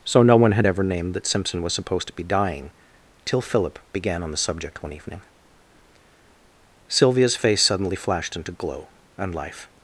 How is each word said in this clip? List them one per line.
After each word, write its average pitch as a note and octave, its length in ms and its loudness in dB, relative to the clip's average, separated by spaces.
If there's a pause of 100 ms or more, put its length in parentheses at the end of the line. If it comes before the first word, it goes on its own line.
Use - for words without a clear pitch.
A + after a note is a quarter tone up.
So B2 200 6
no A#2+ 120 10
one A2+ 180 6
had G#2+ 140 4
ever F#2+ 180 2
named F2+ 300 -2
that F#2 140 -6
Simpson F2+ 340 -4
was E2+ 120 -4
supposed F#2 340 -4
to - 60 -16
be F2 100 -10
dying F#2 480 -2 (540)
till B2+ 160 0
Philip F#2+ 380 -2 (120)
began F2+ 320 -4
on D#2+ 80 -6
the D2+ 60 -6
subject - 440 -6
one D2 120 -10
evening. E2+ 280 -14 (1700)
Sylvia's B2+ 480 4
face G#2+ 260 2
suddenly F#2+ 340 0
flashed F2 400 -4
into F2 160 -10
glow C#2 380 -10 (280)
and F#2+ 180 -6
life. D2+ 340 -10 (140)